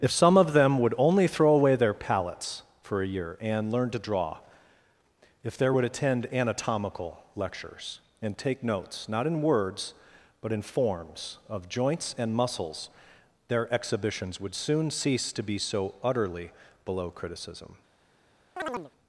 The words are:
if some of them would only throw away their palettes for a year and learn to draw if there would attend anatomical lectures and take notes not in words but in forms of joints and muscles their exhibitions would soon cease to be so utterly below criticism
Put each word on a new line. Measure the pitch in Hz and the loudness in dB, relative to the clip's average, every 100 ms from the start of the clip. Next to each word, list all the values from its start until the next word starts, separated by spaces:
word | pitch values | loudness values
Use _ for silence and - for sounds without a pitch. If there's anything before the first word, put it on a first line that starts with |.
if | 165 | 2
some | - 175 | 6 8
of | 190 170 | 8 8
them | 147 135 135 | 6 6 6
would | 120 110 | 2 4
only | 147 196 175 | 4 6 2
throw | - 156 | 4 6
away | 151 139 | 8 6
their | 131 113 | 6 4
palettes | 101 - 104 87 85 - - - _ | 2 0 0 0 -6 -10 -12 -16 _
for | - 101 | -6 -4
a | 95 | -2
year | 95 82 85 | -4 -6 -6
and | 110 110 107 | -4 -2 0
learn | 120 123 | 0 0
to | 113 | -4
draw | 101 98 80 - - - _ _ _ _ _ _ _ _ | -2 -2 -2 -6 -16 -20 _ _ _ _ _ _ _ _
if | 113 - | -12 0
there | 131 | 2
would | 131 | 2
attend | 120 - 143 123 113 | 0 0 0 0 -2
anatomical | 127 120 104 - 110 101 - 87 - - - | 0 0 -2 -2 -2 -4 -6 -10 -12 -14 -6
lectures | 95 - 82 - - - _ _ | -6 -6 -14 -14 -16 -16 _ _
and | 110 98 | -8 -4
take | 143 127 | -4 -2
notes | 117 101 - - - | -2 -2 -4 -14 -4
not | 110 143 | -2 0
in | 160 | 0
words | 156 123 95 98 - - - - _ _ | 4 4 2 -4 -12 -12 -20 -20 _ _
but | 113 | -4
in | 107 | -4
forms | - - 120 90 80 80 - - - | -2 0 0 -2 -8 -14 -14 -14 -10
of | 107 90 | -10 -6
joints | 123 131 170 - - | -2 0 -2 -6 -4
and | 113 | -2
muscles | 113 123 - 85 78 - - - - _ _ _ | 0 -2 -2 -8 -8 -16 -20 -20 -20 _ _ _
their | 120 117 | -2 0
exhibitions | 120 - 110 107 - 95 87 | -2 -2 -2 -2 -4 -8 -8
would | 95 - | -8 -6
soon | - 151 156 | -2 0 0
cease | - 147 123 - | -2 0 0 -2
to | - | -6
be | 104 101 | -4 -4
so | - 107 95 - | -2 -2 -4 -2
utterly | 120 123 98 87 87 - - _ - | -2 0 -2 -4 -10 -16 -20 _ -6
below | 92 87 | -4 -4
criticism | - 87 85 - 85 85 90 _ _ _ _ _ _ _ 359 320 240 147 _ | -8 -10 -10 -14 -14 -18 -20 _ _ _ _ _ _ _ -12 -8 -8 -12 _